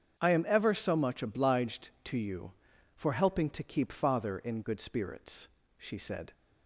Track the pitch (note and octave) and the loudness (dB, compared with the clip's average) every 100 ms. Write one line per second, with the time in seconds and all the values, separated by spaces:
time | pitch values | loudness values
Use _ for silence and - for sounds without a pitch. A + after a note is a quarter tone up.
0 | _ _ F3 E3+ E3+ G#3+ G#3+ G3 - D#3+ | _ _ 4 4 4 4 4 2 2 2
1 | C3 - A#2+ A#2 C3+ B2+ B2 - - _ | 2 -2 -6 2 4 4 0 -6 -14 _
2 | - B2+ G#2 F2+ F#2+ - _ _ _ _ | -6 -4 -4 -6 -10 -16 _ _ _ _
3 | D#3 A#2+ F#3+ F3+ D3+ - - - C3 - | -2 2 2 2 -2 -4 -4 -2 -2 0
4 | C#3+ B2+ G#2 F#2+ A#2+ A2+ G#2+ G#2+ - A#2+ | 2 2 0 -4 -4 -6 -4 -4 -4 -4
5 | G2+ - - - - _ _ _ - G#2 | -4 -8 -12 -14 -14 _ _ _ -12 -8
6 | - F#2 E2 _ _ _ | -8 -8 -10 _ _ _